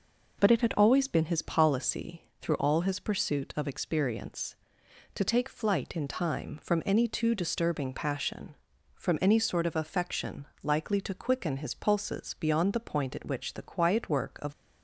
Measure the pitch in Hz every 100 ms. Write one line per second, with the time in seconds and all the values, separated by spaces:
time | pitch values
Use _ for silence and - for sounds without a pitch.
0 | _ _ _ _ 202 233 226 - 214 269
1 | 262 165 160 170 - - 156 131 - -
2 | - 165 _ _ - - 143 156 180 185
3 | - 196 - 143 135 - 139 - - 156
4 | 135 110 - - - - _ _ _ -
5 | - - 190 240 247 - 220 170 - 170
6 | 143 - 170 127 - 147 - 165 - 208
7 | 240 - 226 220 170 - 170 160 131 131
8 | 151 143 - - - - _ _ _ -
9 | - 160 190 220 - 175 165 156 156 185
10 | 175 - 120 - 143 _ 147 151 - 202
11 | 196 185 - 254 165 139 143 - - 208
12 | - - - - 156 156 190 226 - 147
13 | 135 - - 135 - - - - 170 214
14 | - 143 113 - 147 - _ _